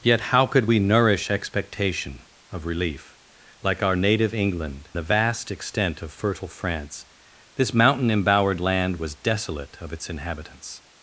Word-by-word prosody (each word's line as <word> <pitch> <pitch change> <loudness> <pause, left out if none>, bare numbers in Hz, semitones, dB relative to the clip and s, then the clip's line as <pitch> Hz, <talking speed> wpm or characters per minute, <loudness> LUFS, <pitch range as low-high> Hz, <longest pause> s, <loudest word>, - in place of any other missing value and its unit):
Yet 120 -1 +4
how 130 +1 +6
could 130 -5 +3
we 115 -1 +4
nourish 105 0 +4
expectation 90 -9 -3 0.3
of 85 -3 -9
relief? 85 -3 -5 0.4
Like - - -1
our 95 -1 +2
native 110 +4 +3
England, 80 -9 -3
the 85 -1 -6
vast 115 0 +1
extent 95 - -3
of - - -10
fertile - - -5
France, 80 -5 -6 0.5
this 130 -6 0
mountain 120 +1 +5
embowered 100 -2 +3
land 95 0 0
was 80 -2 -7
desolate 105 - -4
of - - -11
its - - -8
inhabitants. - - -9
100 Hz, 145 wpm, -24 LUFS, 85-115 Hz, 0.5 s, how